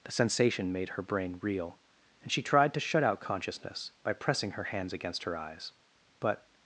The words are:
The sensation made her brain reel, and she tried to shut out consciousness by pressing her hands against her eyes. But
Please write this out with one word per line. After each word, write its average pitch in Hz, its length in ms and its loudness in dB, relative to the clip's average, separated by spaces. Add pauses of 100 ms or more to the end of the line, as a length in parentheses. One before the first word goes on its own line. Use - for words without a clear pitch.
The - 80 -12
sensation 113 600 2
made 92 180 -2
her - 140 -6
brain 92 380 -2
reel, 92 380 -2 (440)
and - 80 -6
she 147 100 0
tried 143 320 6
to 151 60 0
shut 151 240 2
out 107 180 4
consciousness - 720 -6 (100)
by 110 120 0
pressing 117 380 0
her 101 140 -6
hands 92 280 -4
against 87 320 -6
her 85 120 -2
eyes. 80 360 -10 (460)
But - 280 0 (180)